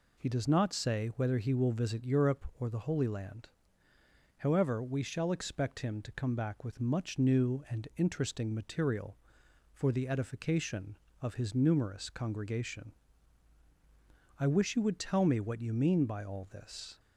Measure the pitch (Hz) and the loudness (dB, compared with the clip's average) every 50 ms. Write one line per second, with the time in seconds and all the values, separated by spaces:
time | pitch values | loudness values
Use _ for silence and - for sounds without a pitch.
0 | _ _ _ _ - 131 120 123 107 139 151 170 208 196 - - - 127 113 107 | _ _ _ _ -4 -2 -2 0 2 4 4 4 4 2 -2 -2 0 0 0 0
1 | 107 117 - - 131 127 127 120 101 135 131 123 127 127 117 110 120 107 110 113 | -2 -4 -2 0 0 2 2 0 0 0 2 2 2 2 2 0 0 -2 -2 -4
2 | 120 123 131 143 143 139 135 - - - - - 123 117 107 113 - 151 160 151 | -2 0 2 4 4 4 2 0 -6 -12 -8 -6 -6 -4 -4 -4 -2 -2 0 2
3 | 135 113 104 98 98 98 98 117 - - _ _ _ _ _ _ _ _ _ _ | 2 0 0 -4 -8 -10 -12 -14 -16 -18 _ _ _ _ _ _ _ _ _ _
4 | _ _ _ _ _ _ _ _ - 139 156 185 190 135 117 110 127 127 131 139 | _ _ _ _ _ _ _ _ 0 2 4 4 4 2 0 -2 -2 -2 -2 -2
5 | 131 - - 165 165 175 180 175 - - - - 139 127 - - - 117 107 107 | -2 -2 -2 -2 0 0 0 -2 -4 -8 -2 -2 -2 -2 -2 -4 -4 -4 -4 -4
6 | - - - - 135 127 120 120 113 107 101 _ - 120 - - 120 120 139 185 | -6 -8 -8 -4 -2 -2 0 0 -2 -4 -6 _ -10 -10 -4 -2 0 0 0 0
7 | 190 - - - 131 131 131 131 127 123 127 135 - - 120 110 110 - - - | -2 -4 0 2 4 6 6 6 4 4 0 -2 -4 -6 -6 -6 -6 -8 -2 0
8 | 170 175 - - 131 - - - 117 110 110 110 - - - - 160 139 117 101 | 0 0 2 -2 -4 -4 -2 -4 -2 -2 -2 -4 -6 -6 -4 0 0 2 0 0
9 | 98 101 - _ _ - - - _ - _ _ _ _ - - - 135 117 127 | -4 -8 -14 _ _ -20 -20 -20 _ -20 _ _ _ _ -6 0 0 2 2 2
10 | 127 123 135 135 123 - - - - - 160 165 - - - 101 98 101 104 - | 0 0 0 -2 -2 -4 -6 -6 -2 0 0 0 0 -2 -6 -6 -6 -8 -14 -16
11 | _ _ _ _ - 117 - - 120 107 101 127 135 156 170 151 120 98 98 101 | _ _ _ _ -6 -4 -2 -2 -4 0 2 4 6 6 6 4 2 -2 -6 -10
12 | - - - - 123 113 104 107 104 95 113 117 123 - - 107 107 107 - _ | -12 -12 -8 -6 -4 -4 -4 -4 -4 -4 -4 -4 -4 -6 -8 -12 -14 -16 -18 _
13 | _ _ _ _ _ _ _ _ _ _ _ _ _ - _ _ _ _ - _ | _ _ _ _ _ _ _ _ _ _ _ _ _ -20 _ _ _ _ -20 _
14 | _ _ - _ _ _ _ - 139 139 147 190 202 - - 240 208 214 180 - | _ _ -20 _ _ _ _ -2 0 4 4 4 2 2 0 0 0 0 -2 -2
15 | - - - 190 190 180 127 113 101 107 117 113 117 113 110 117 135 165 185 170 | -4 0 2 4 4 4 4 2 0 -4 -6 -4 -4 -2 0 2 4 4 4 4
16 | 143 110 110 101 104 98 98 95 95 - - 98 98 - - - - - - _ | 2 2 0 -6 -6 -6 -8 -8 -10 -10 -14 -16 -16 -14 -14 -14 -14 -14 -18 _
17 | _ _ _ | _ _ _